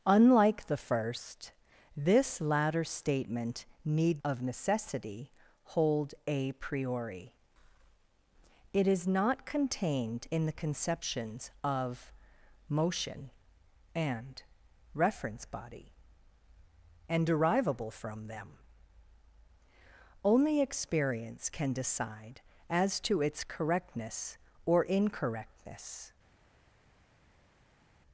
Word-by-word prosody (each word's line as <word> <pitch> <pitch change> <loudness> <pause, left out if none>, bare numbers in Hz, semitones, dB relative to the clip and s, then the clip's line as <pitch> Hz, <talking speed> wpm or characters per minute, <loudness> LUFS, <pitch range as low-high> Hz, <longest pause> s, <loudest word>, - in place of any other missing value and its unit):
Unlike 215 0 +8
the 145 - -1
first, 115 -1 -4 0.4
this 190 - +4
latter 155 +2 +2
statement 125 -7 -3 0.2
need 155 0 +2
of 140 -4 -2
necessity 130 - -3 0.3
hold 150 -3 +1
a 135 -2 -1
priori; 125 -8 -5 1.4
it 195 0 +4
is 190 -2 +3
not 190 +7 +2
contained 150 - -1
in 160 -1 +1
the 155 - -2
conceptions 140 -7 -4
of" 130 -3 -3 0.6
motion" 150 -3 -1 0.6
and" 130 -5 -4 0.5
reference - - 0
body" - - -13 1.2
and 165 0 +2
derivable 160 - +2
from 110 -1 -10
them; 110 -2 -12 1.7
only 280 +8 +5
experience 135 - -1
can 140 -5 -2
decide 120 -2 -4 0.3
as 185 +3 +2
to 205 -9 +2
its 150 +1 -1
correctness 160 -9 -3 0.3
or 170 0 +5
incorrectness. 170 - -3
150 Hz, 80 wpm, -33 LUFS, 125-175 Hz, 1.7 s, Unlike